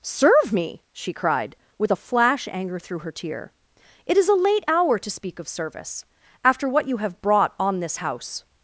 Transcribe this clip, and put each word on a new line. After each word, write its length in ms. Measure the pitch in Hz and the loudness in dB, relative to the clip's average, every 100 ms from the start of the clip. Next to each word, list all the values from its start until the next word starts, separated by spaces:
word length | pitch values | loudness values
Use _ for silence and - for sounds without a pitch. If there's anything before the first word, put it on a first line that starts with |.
"Serve 500 | - - 294 554 294 | -10 2 6 6 4
me?" 300 | 190 170 - _ | -2 -4 -10 _
she 200 | - - | -10 -10
cried, 420 | - 175 139 117 - _ _ | -4 0 0 -4 -12 _ _
with 140 | 208 | -2
a 40 | |
flash 520 | 185 - 247 240 269 - | -2 0 2 2 2 -4
anger 280 | 185 185 180 | -8 -6 -8
through 200 | - 175 | -8 -8
her 120 | 165 | -8
tear. 400 | - 165 120 - _ _ _ _ _ | -8 -8 -8 -10 _ _ _ _ _
"It 120 | - 370 | 2 2
is 100 | 359 | 4
a 60 | |
late 300 | 392 381 415 - | 4 4 2 2
hour 300 | 320 349 214 | 2 4 0
to 100 | 208 | -2
speak 300 | - 185 - | -8 -10 -10
of 80 | 156 | -12
service, 580 | - 160 - - - - _ _ _ | -8 -8 -8 -12 -14 -16 _ _ _
after 240 | 254 254 269 | 0 2 0
what 200 | 269 - | 0 0
you 100 | 240 | -4
have 240 | 208 175 | -4 -2
brought 320 | 202 208 170 - | 2 4 2 0
on 200 | 190 190 | -2 -2
this 180 | 165 - | -4 -6
house!" 480 | 160 123 - - _ _ | -6 -6 -10 -14 _ _